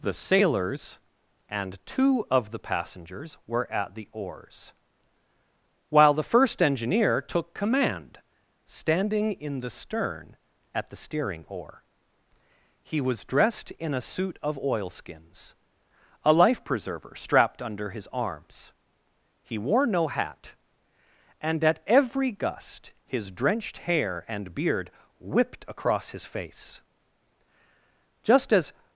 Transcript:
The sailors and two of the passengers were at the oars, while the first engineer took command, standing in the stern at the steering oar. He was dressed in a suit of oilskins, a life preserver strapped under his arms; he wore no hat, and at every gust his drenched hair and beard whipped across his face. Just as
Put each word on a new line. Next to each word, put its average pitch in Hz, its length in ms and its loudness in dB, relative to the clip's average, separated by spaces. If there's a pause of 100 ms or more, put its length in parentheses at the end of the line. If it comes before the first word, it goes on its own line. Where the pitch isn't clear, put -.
The 104 120 0
sailors 139 840 0 (500)
and 98 380 -6
two 262 460 2
of 123 180 2
the 110 80 -8
passengers 92 880 -6
were 117 260 -2
at 98 220 -4
the 107 180 -12
oars, 90 640 -10 (1160)
while 151 260 8
the 147 140 -2
first 247 300 4
engineer 139 640 2
took - 320 -4
command, 202 640 -2 (480)
standing 208 680 0
in 143 260 -6
the 123 100 -6
stern 92 680 -8 (360)
at 110 160 -4
the 101 60 -12
steering 101 520 -4
oar. 90 360 -12 (1000)
He - 180 -4
was 127 240 -2
dressed 180 540 2
in 156 160 -4
a 131 80 -2
suit - 400 -6
of 147 160 -2
oilskins, 92 960 -6 (720)
a 156 100 6
life 185 320 6
preserver 95 500 -4
strapped - 460 2
under 104 300 -6
his 101 200 -10
arms; 95 640 -6 (680)
he 110 160 -4
wore 180 260 2
no 180 220 0
hat, 107 480 -6 (840)
and 156 240 -2
at 160 220 4
every 262 460 4
gust - 600 -6 (140)
his 110 240 -4
drenched 139 560 -2
hair 107 420 -2
and 101 280 -6
beard 127 340 -2 (300)
whipped 143 480 -2
across - 420 -2
his - 160 -10
face. - 560 -10 (1400)
Just 262 280 6
as 185 220 2 (220)